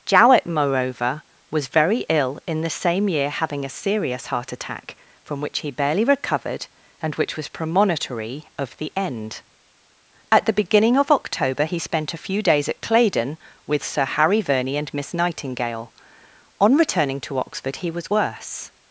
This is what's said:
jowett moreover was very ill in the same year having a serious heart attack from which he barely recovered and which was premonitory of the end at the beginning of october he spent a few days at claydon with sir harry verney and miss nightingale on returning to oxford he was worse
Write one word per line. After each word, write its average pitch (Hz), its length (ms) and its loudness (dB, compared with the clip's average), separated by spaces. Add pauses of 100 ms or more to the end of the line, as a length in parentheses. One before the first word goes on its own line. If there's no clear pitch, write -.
jowett 214 420 8
moreover 135 760 0 (280)
was 147 160 -2
very 175 320 2 (100)
ill 147 380 0
in 160 140 -2
the 160 80 -2
same 185 380 0
year 147 220 0
having 147 340 -4
a 135 120 -8
serious 180 520 -4
heart 127 240 -4
attack - 440 -12 (280)
from 143 180 -6
which - 180 -6
he 147 120 -6
barely 147 320 0
recovered 156 640 -2 (340)
and 156 140 -4
which - 220 -2
was 151 120 -8
premonitory 156 960 -2 (120)
of 143 200 -6
the 156 180 -6
end 123 460 -6 (920)
at 214 140 4
the - 120 0
beginning 220 400 4
of 277 140 2
october 147 540 0
he 160 160 -2
spent 156 340 -4
a 160 100 -12
few 196 200 -4
days 147 260 2
at - 120 -6
claydon 170 560 2 (280)
with 147 180 0
sir - 220 0
harry 170 360 2
verney 135 360 0
and 151 160 -6
miss 143 200 -6
nightingale 123 800 -4 (680)
on 226 160 6
returning 147 440 2
to 135 180 -4
oxford - 380 -6
he 175 120 -4
was 165 240 -4
worse 160 640 -4 (180)